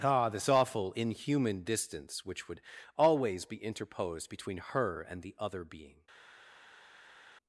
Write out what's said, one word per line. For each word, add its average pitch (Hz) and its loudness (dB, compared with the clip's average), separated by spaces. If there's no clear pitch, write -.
Ah, 131 4
this 104 -2
awful, 127 4
inhuman 117 0
distance 87 -4
which - -8
would 87 -8
always 135 4
be 110 -10
interposed 101 -6
between 98 -8
her 92 -2
and 85 -10
the 95 -14
other 98 -6
being! 78 -18